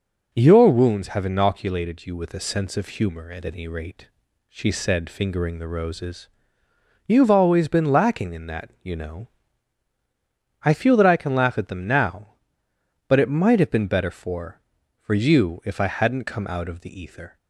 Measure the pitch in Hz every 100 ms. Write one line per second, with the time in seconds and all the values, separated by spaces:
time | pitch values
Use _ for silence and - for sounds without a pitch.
0 | _ _ _ - 131 214 240 117 127 104
1 | 92 104 95 95 101 - 98 90 85 85
2 | - 87 85 85 - 104 98 - 92 -
3 | 107 82 82 90 - 80 82 82 82 -
4 | - _ _ _ _ - 110 - - 87
5 | 85 - 101 90 85 85 82 85 82 80
6 | 90 85 - _ _ _ _ _ _ _
7 | - 240 240 196 180 175 156 165 151 139
8 | 226 - 92 82 82 80 - _ 92 82
9 | 78 80 117 _ _ _ _ _ _ _
10 | _ _ _ _ _ _ 151 156 254 240
11 | 190 175 147 131 127 117 98 92 92 139
12 | 104 104 107 _ _ _ _ _ _ _
13 | _ 135 135 151 202 233 147 117 98 98
14 | 87 - 92 87 85 - _ _ _ _
15 | - 104 123 160 90 85 107 - 98 -
16 | 113 127 117 - 95 87 87 87 - 95
17 | - - 85 _